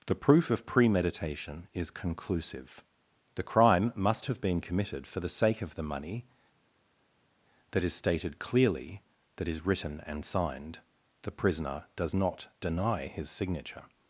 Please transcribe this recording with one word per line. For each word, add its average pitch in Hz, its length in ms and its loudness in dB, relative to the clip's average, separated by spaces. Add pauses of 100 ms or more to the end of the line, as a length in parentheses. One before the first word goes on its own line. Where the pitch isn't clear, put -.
The - 80 2
proof 156 340 6
of 117 160 0
premeditation 87 1080 2
is 87 180 -4
conclusive; 82 920 -6 (520)
the 92 80 -4
crime 110 520 6
must 101 300 0
have - 160 -4
been 90 180 2
committed 87 460 -2
for - 140 -8
the 87 100 -4
sake 110 320 2
of 90 140 -8
the 80 80 -6
money, 76 420 -6 (1500)
that 87 120 2
is 85 100 -2
stated 85 460 -2
clearly, 101 640 0 (320)
that 85 120 -4
is 80 180 -4
written 78 420 0
and 76 180 -8
signed. 78 540 -4 (420)
The - 100 -8
prisoner 76 540 -2 (100)
does 87 200 -2
not 95 340 -2 (120)
deny 87 480 -2
his - 220 -8
signature. 87 540 -6 (260)